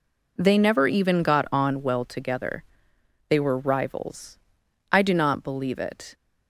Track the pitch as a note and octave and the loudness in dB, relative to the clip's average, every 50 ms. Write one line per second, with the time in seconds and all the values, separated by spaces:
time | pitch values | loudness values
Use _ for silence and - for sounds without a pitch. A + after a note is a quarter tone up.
0 | _ _ _ _ _ _ _ - F3+ G3 G3+ G#3 G#3 G#3 A3 B3 - - - G3+ | _ _ _ _ _ _ _ 2 4 4 6 6 4 4 4 2 2 2 2 0
1 | F#3+ F#3 F3+ F3 E3 D#3 D3 D3 - - - C#3 C#3 C#3 C3+ C3+ C#3 C3 B2+ B2 | 2 2 0 2 2 2 2 2 0 0 -2 0 0 0 -2 -2 -2 -2 -2 -2
2 | B2 - - C3+ C3 B2+ B2+ B2 - - - - - _ _ _ _ _ _ _ | -4 -6 -10 -10 -6 -6 -6 -4 -6 -8 -8 -8 -12 _ _ _ _ _ _ _
3 | _ _ _ _ _ _ D#3 D3 C#3+ C#3+ B2+ C3 C3+ C#3 C3+ C3+ C3 C3+ - - | _ _ _ _ _ _ 0 0 2 0 -2 -2 0 -2 0 0 -2 -6 -8 -10
4 | - - - - - - - _ _ _ _ _ _ _ _ _ _ _ - G3 | -10 -10 -14 -16 -20 -20 -20 _ _ _ _ _ _ _ _ _ _ _ 2 4
5 | G3+ G3 F3+ E3+ D#3 D3 C3+ - - C#3+ C3+ C3+ C3+ C3 A#2+ - F2+ - - - | 4 4 2 2 2 2 0 -2 -4 -8 -8 -6 -6 -6 -4 -6 -6 -8 -8 -14
6 | - - - _ _ _ _ _ _ | -20 -20 -20 _ _ _ _ _ _